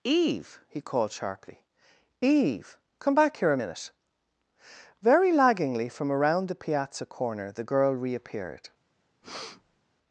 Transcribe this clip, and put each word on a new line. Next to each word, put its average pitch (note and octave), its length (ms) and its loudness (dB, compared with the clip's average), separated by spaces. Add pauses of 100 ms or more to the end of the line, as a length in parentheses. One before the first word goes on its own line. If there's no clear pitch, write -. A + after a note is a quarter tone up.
"Eve!" B3 640 0
he D3 140 -10
called A2+ 300 -2
sharply. - 500 -8 (600)
"Eve! B3 580 0 (180)
Come C#4 160 -2
back D4+ 240 2
here E3+ 140 2
a C#3 60 2
minute!" G#2+ 360 -6 (1080)
Very E4+ 320 4
laggingly F3 560 2
from C#3+ 200 -6
around D3+ 380 0
the F3 80 -6
piazza C#3 500 -6
corner G#2+ 460 -6
the A2+ 140 -8
girl C3+ 280 2
reappeared. A#2 760 -8 (1400)